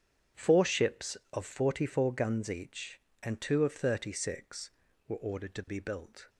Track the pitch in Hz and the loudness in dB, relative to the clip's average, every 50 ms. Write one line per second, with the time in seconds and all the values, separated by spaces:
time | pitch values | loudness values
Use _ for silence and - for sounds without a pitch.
0 | _ _ _ _ _ _ _ - - - 160 175 185 - - - 120 104 - - | _ _ _ _ _ _ _ -2 6 8 8 8 8 6 4 2 2 2 2 -4
1 | - - - - _ _ - 107 98 - - - 131 139 135 - 151 135 - 135 | -10 -10 -10 -12 _ _ -8 -8 -6 -8 -4 0 0 0 2 0 -4 0 2 2
2 | 131 131 123 - 120 110 113 113 107 104 92 85 95 - - - - - - - | 2 2 2 0 0 2 2 0 0 -2 -6 -6 -6 -12 -12 -12 -12 -12 -14 -18
3 | _ _ _ _ - 117 110 - - - 147 147 151 143 - - - 127 113 101 | _ _ _ _ -6 -6 -6 -4 -2 0 2 4 4 2 0 0 0 2 2 0
4 | - 104 101 - - - 85 - - _ - - - - _ _ _ _ _ _ | -2 -6 -6 -4 -4 -4 -6 -6 -12 _ -14 -14 -14 -14 _ _ _ _ _ _
5 | _ - 110 - - 107 98 95 98 95 - - 95 - 104 98 92 - 104 87 | _ -8 -6 -4 -2 -4 -4 -4 -6 -6 -8 -10 -8 -6 -6 -4 -4 -4 -6 -6
6 | 80 - - - - - _ | -8 -14 -20 -20 -20 -20 _